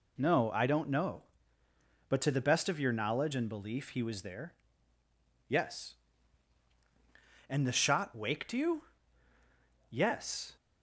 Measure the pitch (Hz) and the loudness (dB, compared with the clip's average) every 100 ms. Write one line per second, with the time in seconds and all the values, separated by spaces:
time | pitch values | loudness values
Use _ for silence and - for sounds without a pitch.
0 | _ - 147 160 113 101 127 151 147 139 | _ -2 4 4 4 2 2 2 2 0
1 | 175 90 - _ _ _ _ _ _ _ | 0 -6 -16 _ _ _ _ _ _ _
2 | _ 135 151 131 135 160 - 156 135 113 | _ 2 2 2 4 2 2 0 0 2
3 | 107 120 156 135 113 104 101 123 - 131 | 0 0 0 -2 -4 -4 -6 -6 -4 -4
4 | 113 104 92 92 165 _ _ _ _ _ | -4 -4 -8 -12 -12 _ _ _ _ _
5 | _ _ _ _ _ 139 - - - - | _ _ _ _ _ 0 0 -10 -14 -18
6 | _ _ _ _ _ _ _ _ _ _ | _ _ _ _ _ _ _ _ _ _
7 | _ - _ - - 139 127 123 - 147 | _ -20 _ -20 -4 0 2 2 4 2
8 | 202 113 107 156 - 240 320 320 - _ | 0 -4 -4 -4 -4 -2 -2 -4 -8 _
9 | _ _ _ _ _ _ _ _ _ 113 | _ _ _ _ _ _ _ _ _ 0
10 | 208 - - - - - _ _ | 0 0 -6 -10 -10 -18 _ _